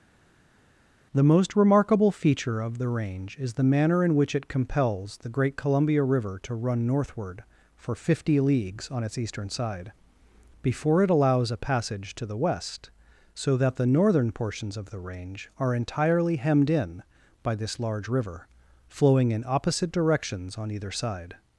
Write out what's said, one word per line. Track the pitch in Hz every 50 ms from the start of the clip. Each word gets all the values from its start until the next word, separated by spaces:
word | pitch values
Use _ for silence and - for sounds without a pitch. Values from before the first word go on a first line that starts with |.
| _ _ _ _ _ _ _ _ _ _ _ _ _ _ _ _ _ _ _ _ _ _
The | - 139 139
most | 147 156 180 190 - -
remarkable | 208 202 202 202 208 196 - 220 196 214 202
feature | 185 - - 160 135 - - 123 113 110
of | 113 117 117
the | 120 127
range | 123 120 117 110 98 92 92 95 98 - -
is | 135 120 113
the | - 131
manner | 131 135 143 151 160 175 180 180
in | 170 156
which | 143 143 - -
it | 139 -
compels | _ - 135 127 - - 143 131 117 104 92 98 101 -
the | - - 123
great | 113 135 135 135 135
Columbia | - - 147 139 139 151 151 151 147 139
River | 127 135 131 107 98 95 95 -
to | - 120
run | 113 117 127 123 120 117
northward | 120 135 143 131 - - 120 101 92 90 110 - _ _ _ _ _ _
for | _ - - 117
fifty | - - - 160 - - - 151 143
leagues | 135 139 143 127 101 92 98 110 - -
on | 131 120
its | 113 104 -
eastern | 131 117 107 - - 104 101
side, | - - 120 113 101 90 90 104 - _ _ _ _ _ _ _ _ - - - - -
before | - 131 120 - - 151 156 180
it | 202 185
allows | 180 147 139 131 131 127 123 110
a | 117
passage | - - - 135 120 110 - 110 98 98 - -
to | - 120
the | 104 104
west, | 107 151 180 127 90 - - - - - - _ _ - - _ _ _ _ _
so | - - 143 131
that | 123 135 131 127
the | - 123
northern | 123 127 151 196 220 190 147 120 113
portions | - - 120 104 - - 113 104 98
of | 110 101 -
the | - 95
range | 90 90 92 92 90 92 95 98 - - _
are | - 135 127 123
entirely | 120 113 - - - 151 165 170 170 170 170 170
hemmed | 131 113 156 151 147 143 139
in | 165 156 107 85 85 90 - _ _ _ _ _ _ _
by | _ 123 113
this | 104 110 110 - -
large | 117 113 107 107 95
river, | 107 123 131 113 95 85 87 - _ _ _ _ _ _ _ _
flowing | _ - - 147 139 135 131 127 120
in | 113 107 120
opposite | 123 131 139 - 175 - - 185 170
directions | - 175 165 160 156 143 - - 104 95 90 92 101 117
on | 110 107
either | 104 101 104 98
side. | - - - 117 101 90 85 87 - - _ _ _